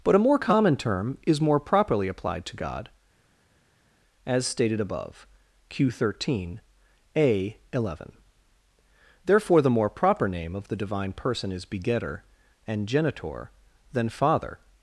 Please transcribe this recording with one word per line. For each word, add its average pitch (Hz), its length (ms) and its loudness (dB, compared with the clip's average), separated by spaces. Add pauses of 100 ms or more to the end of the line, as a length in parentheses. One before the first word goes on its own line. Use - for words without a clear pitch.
But 170 120 6
a 202 40 6
more 262 200 4
common 214 400 4
term 107 480 -2
is 156 160 2
more 151 180 2
properly 123 480 0
applied 90 400 -6
to - 100 -14
God, 67 320 -8 (1400)
as 127 200 0
stated 110 360 0
above 90 440 -8 (440)
(Q. 135 200 2
Thirteen, 104 720 -2 (560)
A. 110 440 2 (120)
Eleven). 107 460 -6 (1080)
Therefore 185 360 6
the 135 80 4
more 113 220 2
proper 180 360 2
name 87 280 -6
of 101 120 -10
the 104 120 -6
divine 98 340 -4
person 113 380 -4
is 90 140 -8
begetter 98 580 -4 (420)
and 107 240 -4
genitor 117 640 -4 (400)
than 117 180 -2
Father. - 520 -2 (220)